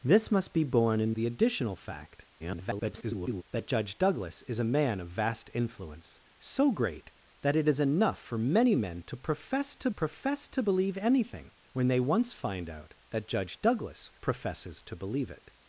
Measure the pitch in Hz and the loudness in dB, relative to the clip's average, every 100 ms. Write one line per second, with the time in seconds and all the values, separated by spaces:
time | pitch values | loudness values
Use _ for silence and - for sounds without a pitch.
0 | 123 208 - 202 - 165 147 123 117 110 | 6 4 6 0 2 0 4 4 4 4
1 | 110 113 117 120 240 - 117 95 - 76 | 2 0 -2 2 0 2 -4 -4 -10 -12
2 | 76 - - _ 82 87 98 104 110 - | -14 -20 -20 _ -8 -6 -4 -4 -4 -4
3 | 117 104 90 101 - 117 113 117 104 - | -6 -4 -4 -6 -4 -6 0 -2 -2 0
4 | 190 151 87 - - 113 113 139 139 98 | 0 2 -6 -8 -6 -2 2 2 2 0
5 | 87 90 110 113 - 120 117 - 82 76 | -4 -2 -2 -2 -6 -4 -4 -4 -12 -12
6 | - - _ _ - - 285 170 107 - | -16 -20 _ _ -6 2 2 2 0 -2
7 | - _ _ _ 143 151 151 135 139 160 | -16 _ _ _ 0 4 4 4 2 4
8 | 208 98 - 113 117 190 254 170 98 85 | 2 0 -4 0 4 4 6 4 2 -4
9 | - 123 - 147 - 269 277 - 262 196 | -8 -8 -4 -4 -2 -2 -2 -4 -4 -2
10 | 156 - 269 285 - - 208 185 196 185 | -4 -2 -4 -4 -4 -2 2 2 0 0
11 | 214 262 220 - - _ _ 131 127 127 | 2 4 2 -6 -14 _ _ 2 4 4
12 | 127 190 240 - 110 95 82 78 76 - | 4 2 2 -4 -4 -4 -6 -10 -14 -20
13 | _ 110 104 110 92 - 220 240 101 - | _ -6 -2 -2 -2 0 0 0 -4 -10
14 | - - - 120 - 85 90 82 - 87 | -16 -6 -4 -2 -4 -6 -8 -10 -12 -8
15 | 98 131 117 73 - _ | -4 -4 -4 -10 -20 _